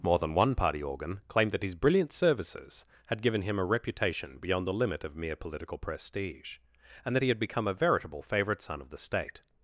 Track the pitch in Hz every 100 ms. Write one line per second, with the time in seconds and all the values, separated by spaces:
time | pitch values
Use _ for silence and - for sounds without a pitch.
0 | 87 87 80 80 120 127 85 73 71 69
1 | 76 98 - 110 110 98 98 85 98 95
2 | 156 - 175 120 82 - - - - -
3 | - 110 117 110 95 101 90 113 - -
4 | 98 - 69 65 85 92 92 101 120 80
5 | 78 76 80 76 85 76 - 80 - 78
6 | - 104 95 67 - - _ _ - -
7 | 127 127 127 110 110 - 104 95 170 104
8 | - 73 - 104 101 104 - 71 67 73
9 | - 95 71 - _ _